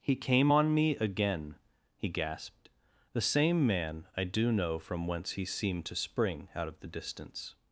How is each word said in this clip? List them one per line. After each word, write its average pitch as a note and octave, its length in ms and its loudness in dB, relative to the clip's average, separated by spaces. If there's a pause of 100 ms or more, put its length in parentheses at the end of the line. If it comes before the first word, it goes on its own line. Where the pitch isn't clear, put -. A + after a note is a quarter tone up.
"He C3+ 140 0
came C3 360 4
on D3+ 240 6
me D#3 240 4
again," F#2+ 600 0 (400)
he G2 120 -4
gasped; D#2+ 600 -6 (440)
"the A#2+ 80 -2
same D#3 460 2
man, D#2+ 480 0
I F#2+ 80 -2
do A2 300 2
know E2+ 260 2
from E2+ 280 -4
whence E2+ 260 -4
he F#2+ 120 -4
seemed F2+ 420 -4
to F2 100 -10
spring E2+ 580 -2
out E2+ 140 -4
of D#2 120 -12
the - 80 -12
distance. - 680 -12 (160)